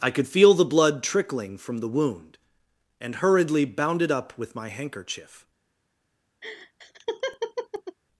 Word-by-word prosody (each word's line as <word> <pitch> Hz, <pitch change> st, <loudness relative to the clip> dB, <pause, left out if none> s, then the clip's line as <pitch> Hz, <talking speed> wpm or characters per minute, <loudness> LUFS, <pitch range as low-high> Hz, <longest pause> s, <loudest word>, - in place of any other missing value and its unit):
I 130 Hz, -, +3 dB
could 130 Hz, +2 st, -2 dB
feel 200 Hz, +7 st, +8 dB
the 180 Hz, -1 st, +4 dB
blood 155 Hz, -5 st, +3 dB
trickling 125 Hz, -, -3 dB
from 120 Hz, -, -9 dB
the 115 Hz, 0 st, -6 dB
wound 115 Hz, -, -4 dB, 0.6 s
and 120 Hz, -1 st, -9 dB
hurriedly 175 Hz, -6 st, +3 dB
bound 150 Hz, +6 st, -2 dB
it 170 Hz, -, 0 dB
up 130 Hz, -4 st, -4 dB
with 115 Hz, 0 st, -10 dB
my 110 Hz, -1 st, -10 dB
handkerchief. 140 Hz, +7 st, -11 dB
140 Hz, 125 wpm, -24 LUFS, 120-165 Hz, 0.6 s, feel